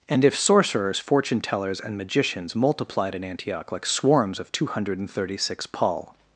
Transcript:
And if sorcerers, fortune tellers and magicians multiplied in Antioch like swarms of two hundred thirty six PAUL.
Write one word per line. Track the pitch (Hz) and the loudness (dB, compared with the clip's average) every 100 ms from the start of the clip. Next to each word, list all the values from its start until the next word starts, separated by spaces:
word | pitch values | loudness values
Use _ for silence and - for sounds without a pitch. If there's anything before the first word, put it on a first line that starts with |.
| - | 2
And | 131 | 6
if | 139 - | 6 6
sorcerers, | - 202 - 113 98 92 | 4 6 4 0 -2 -4
fortune | - 143 - 117 | 2 2 2 -2
tellers | - 104 98 98 | -2 -2 -2 -6
and | 117 101 | -6 -8
magicians | 95 139 131 98 85 | -2 0 0 -4 -6
multiplied | 113 131 151 - - 98 | 0 2 2 -2 -2 -2
in | 92 | -4
Antioch | 92 90 - 87 - | -8 -8 -6 -6 -6
like | 90 | -6
swarms | - - 131 147 101 92 | -4 0 4 4 4 -4
of | 92 | -8
two | - - | -4 -4
hundred | 110 98 92 98 | -2 -2 -4 -4
thirty | - 92 98 - | -4 -4 -4 -6
six | 95 | -6
PAUL. | - - 104 82 - _ _ | -10 0 0 0 -8 _ _